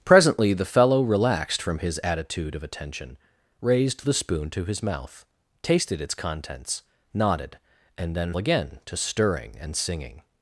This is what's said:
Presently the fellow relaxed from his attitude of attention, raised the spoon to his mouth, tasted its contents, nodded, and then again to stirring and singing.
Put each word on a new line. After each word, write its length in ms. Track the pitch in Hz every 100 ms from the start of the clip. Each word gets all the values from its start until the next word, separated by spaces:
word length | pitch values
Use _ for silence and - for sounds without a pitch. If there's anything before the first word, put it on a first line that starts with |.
Presently 500 | - 185 160 - 107
the 120 | 95
fellow 380 | 95 123 127 135
relaxed 580 | 123 104 123 87 78 -
from 180 | - 82
his 200 | 90 78
attitude 520 | 90 82 80 - 76
of 80 | 73
attention, 540 | 76 - 76 - 67 64 _ _ _ _
raised 440 | 120 127 135 -
the 100 | 139
spoon 340 | 139 - 82 76
to 140 | 98
his 160 | 87 104
mouth, 440 | 104 73 65 - _ _ _ _
tasted 400 | - 175 - 82
its 140 | 73
contents, 680 | - 87 78 - 69 67 - _ _ _
nodded, 440 | 101 107 80 69 - _ _ _ -
and 180 | 85
then 180 | 85 85 85
again 440 | 113 160 71 -
to 120 | - -
stirring 600 | - - 107 82 - -
and 160 | 80
singing. 480 | 78 - 85 67 - _ _